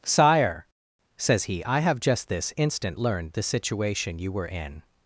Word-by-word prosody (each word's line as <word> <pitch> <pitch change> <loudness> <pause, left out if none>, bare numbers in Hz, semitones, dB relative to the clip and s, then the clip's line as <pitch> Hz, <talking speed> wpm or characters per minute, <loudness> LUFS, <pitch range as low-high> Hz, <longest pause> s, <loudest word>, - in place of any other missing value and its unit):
"Sire," 150 - +5 0.5
says - - +3
he, 90 -3 -5
"I 135 +4 +2
have 160 -6 +1
just 125 -1 0
this 90 -2 -3
instant 150 -5 -2
learned 95 -10 -3
the 110 - -3
situation 105 -6 -2
you 95 +2 -5
were 95 -3 -5
in." 80 -4 -10
105 Hz, 165 wpm, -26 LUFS, 85-130 Hz, 0.5 s, Sire